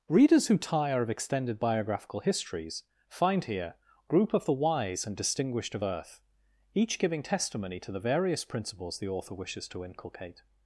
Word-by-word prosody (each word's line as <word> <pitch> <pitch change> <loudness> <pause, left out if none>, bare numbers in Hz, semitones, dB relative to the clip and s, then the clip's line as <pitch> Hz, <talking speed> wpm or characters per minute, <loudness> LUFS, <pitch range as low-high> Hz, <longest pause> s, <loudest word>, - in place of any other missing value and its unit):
Readers 300 0 +8
who 215 - +6
tire 145 -5 +1
of 115 - -1
extended 120 0 -2
biographical 110 -3 -1
histories 85 - -2 0.3
find 180 0 +2
here 90 -7 -5 0.3
group 195 +8 +4
of 210 - +2
the 160 - +2
wise 140 - +1
and 105 -2 -7
distinguished 125 -2 -1
of 110 -2 -3
earth, 95 -3 -5 0.5
each 225 +3 +2
giving 165 -6 0
testimony 105 - -3
to - - -11
the 95 - -5
various 155 - +1
principles 95 -7 -7
the 100 - -6
author 95 -2 -6
wishes - - -7
to 90 0 -9
inculcate. 90 - -14
120 Hz, 165 wpm, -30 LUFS, -, 0.5 s, Readers